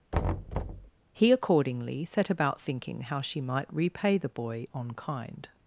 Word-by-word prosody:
He 225 +2 +7
accordingly 145 - +3
set 200 +3 +1
about 155 -7 +2
thinking 130 -5 -6
how 140 -1 -3
she 145 +3 -3
might 130 +2 -2
repay 180 +5 +2
the 140 -7 -3
boy 115 0 -6
on 120 -3 -6
kind. - - -8
140 Hz, 140 wpm, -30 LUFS, 125-175 Hz, -, He